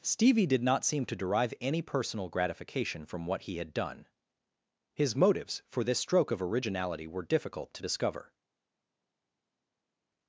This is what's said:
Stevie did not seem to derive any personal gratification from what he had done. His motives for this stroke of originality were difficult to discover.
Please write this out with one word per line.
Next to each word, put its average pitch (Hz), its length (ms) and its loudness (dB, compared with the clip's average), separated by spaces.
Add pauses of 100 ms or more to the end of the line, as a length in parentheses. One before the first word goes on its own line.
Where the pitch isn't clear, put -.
Stevie 226 440 6
did 127 160 4
not 127 200 2
seem 143 220 0
to - 100 -6
derive 101 460 0
any 151 220 -2
personal 113 440 -2
gratification 90 760 -2
from 85 220 -6
what 92 160 -2
he 92 140 -6
had 82 160 -6
done. 85 340 -4 (880)
His 131 200 0
motives 165 520 2
for - 160 -2
this 120 160 0
stroke - 340 2
of 95 100 -2
originality 92 680 -2
were 87 160 -6
difficult - 500 -2
to - 100 -12
discover. - 500 -4 (2000)